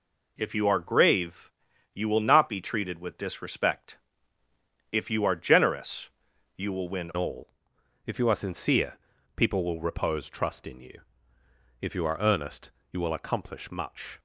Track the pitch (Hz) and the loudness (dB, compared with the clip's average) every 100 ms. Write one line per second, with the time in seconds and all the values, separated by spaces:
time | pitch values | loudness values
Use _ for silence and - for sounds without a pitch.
0 | _ _ _ - 107 104 104 95 85 120 | _ _ _ -8 -4 0 2 2 2 4
1 | 180 104 85 - - _ _ _ _ 98 | 6 4 -2 -10 -20 _ _ _ _ -6
2 | 107 107 110 151 151 98 - 113 92 82 | 0 2 6 6 6 -4 -4 -2 -2 -4
3 | 87 - 95 - 87 - 92 76 - - | -8 -6 -6 -6 -10 0 0 0 -12 -20
4 | _ _ _ _ _ _ _ _ _ 110 | _ _ _ _ _ _ _ _ _ -4
5 | 101 110 101 87 - 170 127 71 - - | 0 0 2 0 4 4 4 0 -8 -12
6 | - _ _ _ _ - 101 95 90 92 | -14 _ _ _ _ -8 -4 -4 -4 -4
7 | 85 85 87 64 64 _ _ _ _ _ | -4 -2 -2 -4 -14 _ _ _ _ _
8 | - 107 120 104 98 87 - 123 69 - | -10 0 2 2 -2 -2 2 2 2 -6
9 | _ _ _ - 117 98 87 82 82 - | _ _ _ 0 2 2 0 -2 -4 -2
10 | 85 78 71 - 82 - - 64 64 - | -2 -2 -6 -4 -4 -4 -12 -14 -18 -20
11 | _ _ _ _ _ _ _ _ 90 92 | _ _ _ _ _ _ _ _ -4 -2
12 | 80 80 107 92 73 - - _ _ 92 | -2 2 2 2 0 -10 -16 _ _ -2
13 | 85 80 - 110 - - - 87 76 - | -2 -2 -2 -4 -4 -12 -8 -6 -6 -10
14 | - - | -16 -14